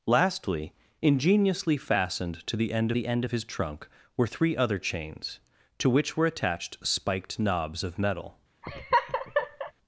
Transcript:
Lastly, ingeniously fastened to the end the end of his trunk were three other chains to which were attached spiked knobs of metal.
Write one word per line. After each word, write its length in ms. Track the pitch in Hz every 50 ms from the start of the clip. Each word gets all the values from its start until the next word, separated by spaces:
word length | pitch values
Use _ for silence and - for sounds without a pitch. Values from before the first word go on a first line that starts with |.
| _
Lastly, 640 | - 117 131 170 190 175 - - 104 87 78 78 - _ _ _ _ _ _ -
ingeniously 720 | 135 143 131 131 170 202 208 202 196 175 - - 165 151
fastened 720 | 135 - - 107 101 92 90 - - 92 87 85 - -
to 100 | - -
the 160 | 107 113 - 110
end 180 | 113 113 113
the 140 | 117 120 -
end 160 | 120 120 120 120
of 60 | 120
his 140 | - 117 113
trunk 440 | - - - 92 76 76 - - - _ - _ _ _
were 80 | -
three 320 | 120 107 - - 160 165 -
other 220 | - 127 110 104 95
chains 640 | - - - 85 78 78 - - - - - - _ _ _ _ _ _ _ _
to 100 | - 135
which 280 | 120 143 151 - -
were 100 | 160 160
attached 500 | 165 160 - - 92 85 87 - - - - -
spiked 500 | - - - _ 101 95 95 - - -
knobs 460 | - 110 104 92 85 80 80 82 87
of 160 | - 90 85 -
metal. 400 | 101 101 95 82 82 87 - _ _ _ _ _ - - - - - - - - - - - - - - - - - - - - - - _ _ _